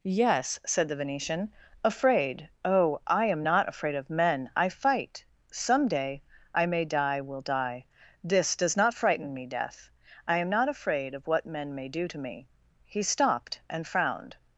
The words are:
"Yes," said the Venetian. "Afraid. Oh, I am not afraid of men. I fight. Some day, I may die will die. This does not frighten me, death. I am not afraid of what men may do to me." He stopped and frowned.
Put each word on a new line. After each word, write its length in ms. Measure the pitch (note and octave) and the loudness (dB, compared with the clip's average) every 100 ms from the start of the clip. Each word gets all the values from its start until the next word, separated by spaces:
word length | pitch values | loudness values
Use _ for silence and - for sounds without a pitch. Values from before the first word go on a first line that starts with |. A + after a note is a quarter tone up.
"Yes," 560 | F#3+ F#3+ A#3+ C#3+ - - | 0 2 4 4 0 -6
said 220 | - - D#3+ | -2 0 0
the 80 | |
Venetian. 580 | C#3+ C#3 C#3 - E3 G#3+ - - - | -2 -4 -4 -4 -4 -4 -8 -20 -2
"Afraid. 680 | A3 - C4 A3+ C#3 B2+ - _ | -2 4 4 4 2 -4 -14 _
Oh, 360 | F3+ F#3+ E3 D3 | 2 4 4 2
I 220 | - F#3 A3 | 0 2 2
am 180 | D#3+ | 2
not 260 | D#3 F3 - | 2 2 2
afraid 280 | - D3+ C#3+ | -4 -4 -4
of 120 | C3+ | -4
men. 400 | D#3+ E3+ C#3 C3 | 2 2 2 -2
I 140 | - F3+ | 0 0
fight. 560 | - C4+ C4 - - _ _ _ | 0 0 0 -4 -14 _ _ _
Some 380 | - - C4 C4+ | -8 2 2 4
day, 340 | C#3+ C3+ C#3 _ - _ | 0 -2 -8 _ -20 _
I 120 | E3+ F3 | 0 2
may 180 | E3+ | 0
die 360 | D#3+ D3 C#3+ C#3 | 0 0 0 -2
will 200 | C#3 C3+ | -6 -10
die. 440 | C3+ C3+ B2+ B2 - _ - _ | -2 -2 -2 -6 -14 _ -20 _
This 320 | E3+ F#3+ E3 | 0 2 2
does 220 | - F3 G3 | -2 0 2
not 180 | A3 | 2
frighten 400 | - G#3+ E3 D3 | 2 0 2 -4
me, 100 | C3 | -10
death. 460 | B2+ B2 A#2+ - - _ _ - | -8 -6 -6 -8 -20 _ _ -12
I 120 | - E3+ | -2 -2
am 120 | F3 | 0
not 200 | G#3 C4 | 0 0
afraid 460 | C#4 - D3 C3+ | -2 -2 -2 -4
of 120 | C3+ D#3+ | -10 -2
what 200 | D#3+ - | -2 0
men 280 | D3+ C#3+ | -8 -6
may 140 | C#3 C3+ | -8 -8
do 180 | D#3+ F3 | -6 -6
to 120 | D3+ | -6
me." 280 | C3 G2+ C3+ _ _ _ | -10 -10 -18 _ _ _
He 180 | _ G#3 | _ -4
stopped 580 | G3+ - C4+ A#2+ - - _ | -4 2 2 2 -4 -18 _
and 200 | D#3+ D#3+ | -10 -2
frowned. 480 | F#3 D3+ F#2+ - - _ | 0 0 -2 -10 -20 _